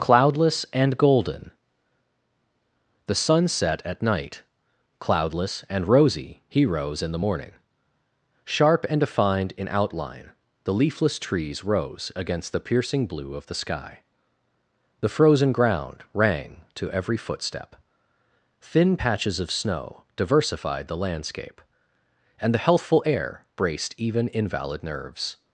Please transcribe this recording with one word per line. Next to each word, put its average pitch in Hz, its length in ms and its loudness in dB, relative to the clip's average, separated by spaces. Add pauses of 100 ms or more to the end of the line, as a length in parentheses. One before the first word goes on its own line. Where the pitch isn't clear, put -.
Cloudless 143 720 4
and 131 240 2
golden 120 540 2 (1600)
the 101 140 0
sun 170 280 4
set 80 360 -2
at 90 160 -8
night; 98 420 -2 (580)
cloudless 82 680 -2
and 92 200 -2
rosy 113 580 2
he 139 180 2
rose 78 380 -4
in 82 80 -4
the 85 140 -4
morning; 95 300 -4 (920)
sharp 160 460 4
and 151 80 2
defined 98 580 2
in 98 100 -6
outline 76 680 -4 (320)
the 95 80 0
leafless 147 440 0
trees 78 460 -4
rose 92 520 -2
against 87 360 -6
the 90 80 -2
piercing 123 480 0
blue 71 260 -8
of 71 140 -12
the - 80 -10
sky; - 460 -8 (1000)
the 110 80 0
frozen 143 420 6
ground 104 520 0 (100)
rang 95 480 0 (140)
to - 160 -6
every 95 260 -2
footstep; - 580 -8 (840)
thin 175 360 2
patches 104 440 -2
of 87 100 -4
snow - 540 -6 (140)
diversified 85 720 0
the 82 80 -4
landscape; 87 640 -6 (800)
and 113 120 2
the 113 120 -2
healthful 165 400 4
air 98 400 -4 (100)
braced 82 420 -4
even 117 300 -2
invalid 76 560 -4
nerves. 69 540 -8 (180)